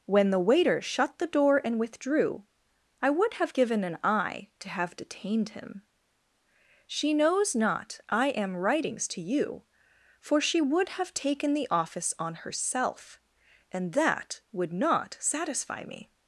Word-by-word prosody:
When 200 0 +5
the 190 -1 +3
waiter 250 - +5
shut - - -1
the 350 - -1
door 285 -2 +5
and 230 0 -1
withdrew, 245 -1 -1 0.6
I 260 - +4
would 425 - +2
have 335 -3 -1
given 235 -5 +2
an 170 -3 -5
eye 205 -1 0
to 185 +2 -11
have 175 -2 -4
detained 215 +1 -4
him. 225 -2 -15 1.0
She 300 0 0
knows 330 +4 +3
not 220 -3 -1
I 260 +3 +3
am 200 -8 -3
writings 210 - 0
to 185 - -6
you; 290 - -2 0.6
for 300 0 +1
she 340 +3 +3
would 330 +6 +2
have 370 0 -5
taken 285 +1 0
the 290 -3 -1
office 170 +1 0
on 165 +1 -5
herself, 255 +9 -3 0.5
and 185 -2 -5
that 300 +3 +1
would 180 -5 -4
not 305 - +1
satisfy 320 +4 -2
me. - - -15
245 Hz, 150 wpm, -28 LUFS, 195-300 Hz, 1.0 s, When